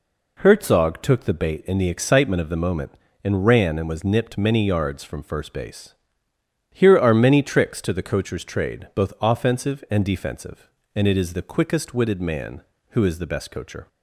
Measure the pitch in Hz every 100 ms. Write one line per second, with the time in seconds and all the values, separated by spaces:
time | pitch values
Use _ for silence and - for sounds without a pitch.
0 | _ _ _ _ 190 208 - 95 80 -
1 | - 127 - 82 82 78 - 95 90 85
2 | - 135 139 90 78 82 87 85 67 _
3 | _ _ 98 98 101 120 90 78 80 80
4 | 95 107 - - 104 113 101 85 73 69
5 | - 76 - 76 - - 55 - - _
6 | _ _ _ _ _ _ _ - 190 185
7 | 117 113 127 143 135 - - - - 90
8 | - 101 - 90 - 107 69 57 - -
9 | 95 - 107 117 127 123 139 135 - 104
10 | 98 92 69 - - - _ _ _ 104
11 | 101 95 87 87 - - 160 160 - 120
12 | 113 95 87 76 55 65 _ _ _ 123
13 | 98 82 80 73 - - 60 - - _